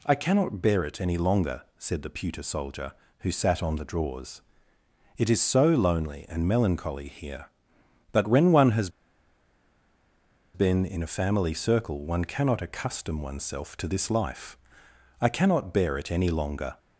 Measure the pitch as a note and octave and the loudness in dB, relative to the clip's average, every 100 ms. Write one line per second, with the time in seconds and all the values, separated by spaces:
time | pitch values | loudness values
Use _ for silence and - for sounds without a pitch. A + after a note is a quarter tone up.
0 | - C#3+ - G3+ F#3 F#2+ G#2+ G2+ D2+ - | 2 0 2 2 0 0 2 2 0 -2
1 | F2+ F2 F2 G2+ D2+ B1+ _ _ - E2 | -2 2 2 2 2 -4 _ _ -6 -6
2 | - - F2 - D#2 D#2 C#2 D2 C#2 - | -6 -6 -6 -6 -6 -6 -6 -8 -10 -12
3 | _ _ F#2+ - F#2 E2+ E2 D#2 D2+ E2+ | _ _ -4 0 0 0 0 -2 -4 -4
4 | D2+ C2 C2 - _ _ _ _ _ _ | -4 -6 -14 -18 _ _ _ _ _ _
5 | _ - A2+ A2 - C3 D#3 D#3 F#2 E2 | _ -4 0 2 2 4 4 4 2 2
6 | D#2 C#2+ - E2 E2+ A#2 G#2+ E2+ E2 C#2+ | -2 -8 -8 -2 2 2 2 0 -4 -8
7 | C#2+ - D2 C#2 - _ _ _ _ _ | -10 -12 -12 -12 -14 _ _ _ _ _
8 | _ G#2+ G#2 B2+ F3+ D#3 C3 A2 F#2+ _ | _ 0 4 4 6 8 6 4 -2 _
9 | _ _ _ _ _ _ _ _ _ _ | _ _ _ _ _ _ _ _ _ _
10 | _ _ _ _ _ F2 F#2+ F#2 F#2 F#2 | _ _ _ _ _ 0 2 4 0 -4
11 | E2 - F#2+ G#2 E2+ D#2+ - A#2 A2 D2 | -6 -2 0 2 0 -2 2 0 0 -8
12 | D2 F2 E2+ - C#3 A2 F2+ - B2 - | -4 -2 -2 -2 0 0 -4 -8 -8 -6
13 | - D#2+ C#2 C#2 - C#2 - - E2+ F#2+ | -6 -6 -6 -8 -8 -8 -10 -8 -4 -4
14 | - A2 D#2 - - - _ - - _ | 0 0 -2 -8 -16 -20 _ -20 -20 _
15 | _ _ A#2+ - F#3+ E3 G2 G2+ E2+ C#2+ | _ _ -2 2 2 2 2 0 2 0
16 | - F2 F2+ D#2+ D2 C#2+ C2+ - _ | -2 0 2 0 -2 -4 -8 -10 _